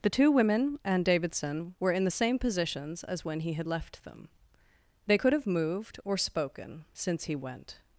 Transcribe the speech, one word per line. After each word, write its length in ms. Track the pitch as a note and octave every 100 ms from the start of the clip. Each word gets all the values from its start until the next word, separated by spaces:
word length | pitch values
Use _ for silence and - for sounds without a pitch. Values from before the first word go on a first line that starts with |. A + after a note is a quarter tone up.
The 60 | G#3
two 220 | - C#4+
women 480 | C#4 A3 G#3+ C#4+ C#4+
and 220 | G3 F#3
Davidson 680 | F3+ F3 E3+ - D3 D3+ E3+ F#3
were 120 | F#3
in 140 | F3+
the 60 | F#3+
same 300 | - A#3 B3
positions 640 | B3 F#3 E3 C#3 D3 E3+
as 220 | - F3 D#3+
when 160 | D#3
he 120 | E3
had 140 | D#3
left 400 | D#3+ E3 - -
them. 240 | - - - _ _ _ _ _ _ _ -
They 100 |
could 180 | G#3 B3+
have 140 | D4 A3
moved 540 | F3 D#3+ F#3 A3 -
or 120 | G3 G3
spoken 680 | - - C#3 - - D#3+ D3+
since 320 | - - E3
he 120 | - D3
went. 420 | C3 B2+ - - _